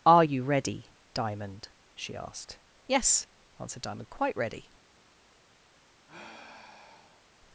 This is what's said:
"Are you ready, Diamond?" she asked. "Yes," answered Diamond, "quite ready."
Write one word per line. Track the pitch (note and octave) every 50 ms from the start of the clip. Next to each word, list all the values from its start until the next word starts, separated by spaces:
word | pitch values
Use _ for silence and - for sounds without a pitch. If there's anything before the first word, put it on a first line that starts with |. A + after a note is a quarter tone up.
| _
"Are | E3 E3+ E3+
you | E3 D3+ C#3 B2+ B2
ready, | C3+ C#3+ C#3 C3+ - G#2 G#2+ - - - - _ _ -
Diamond?" | - A#2 A2 G#2 G#2 G#2+ G2 F#2+ G#2 - - - _ _ _ -
she | - - - G#2
asked. | G#2 - - - - - - - - - - _ - -
"Yes," | - B3+ C4+ - - - - - _ _ _ - _ _ -
answered | B2+ B2 - B2+ -
Diamond, | G#2+ G#2 A2 G#2 -
"quite | - - C4+ C#4+ -
ready." | - A#2 G#2+ F#2+ - - - - - - _ _ - _ - _ _ _ - - _ _ _ _ _ _ _ _ _ _ _ _ _ _ - D#3+ F3 G3 G#3+ A3 - - - - - - - - - - - - - - - - _ _ _ _ - - -